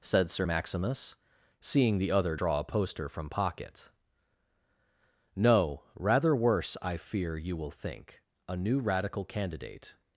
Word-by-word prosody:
said 90 -3 +3
Sir 95 - +1
Maximus, 90 +8 -1 0.4
seeing 120 -8 +4
the 95 +1 0
other 90 -5 +2
draw 75 - 0
a - - -3
poster - - -2
from 75 -3 -9
pocket. - - -4 1.5
"No; 100 -9 +4
rather 135 - +4
worse, 120 -2 +2
I 90 -2 -3
fear 85 -2 -4
you 85 +3 -5
will 75 -3 -6
think. - - -11 0.3
A 90 - -4
new 110 +9 +1
Radical 100 -3 -1
candidate. 95 -4 -7
95 Hz, 135 wpm, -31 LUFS, 85-110 Hz, 1.5 s, seeing